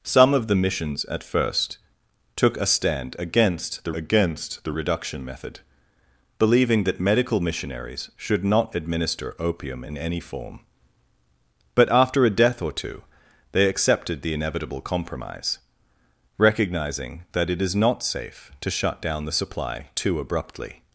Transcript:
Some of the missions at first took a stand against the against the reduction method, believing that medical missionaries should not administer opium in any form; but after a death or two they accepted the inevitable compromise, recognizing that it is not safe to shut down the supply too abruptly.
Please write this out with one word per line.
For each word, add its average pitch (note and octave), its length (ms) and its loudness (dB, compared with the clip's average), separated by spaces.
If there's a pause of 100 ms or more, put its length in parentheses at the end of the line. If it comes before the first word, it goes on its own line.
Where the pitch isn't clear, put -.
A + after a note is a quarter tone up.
Some C3 300 6
of A#2+ 140 0
the G#2 80 4
missions E2 500 0
at - 180 -6
first - 540 -2 (580)
took - 220 2
a G#2 80 -2
stand C#2 540 0
against F2+ 640 0
the E2 120 -4
against E2+ 680 0
the D2+ 100 -4
reduction D#2 500 -4
method, B1+ 360 -12 (800)
believing A2+ 460 4
that F2+ 140 0
medical A2 400 2
missionaries C#2 760 -6
should G2+ 260 -2
not G2+ 320 2
administer E2 640 -4
opium C#2+ 440 -4
in D2 120 -8
any E2+ 240 -4
form; A#1 420 -10 (1120)
but A#2+ 160 6
after B2+ 340 4
a A2+ 60 6
death A#2 320 4
or D#2+ 100 -4
two - 300 -8 (480)
they G2 160 4
accepted F#2+ 560 0
the D#2+ 100 -2
inevitable D2+ 480 -4
compromise, B1 760 -6 (800)
recognizing E2 920 0
that F2 180 0
it F2+ 100 -2
is F#2 140 -2
not A2 260 2
safe - 500 -10 (100)
to F#2+ 100 -4
shut - 320 -4
down D2+ 220 -4
the D#2 60 -6
supply C2 640 -6
too F2+ 260 -2
abruptly. C2+ 640 -8 (140)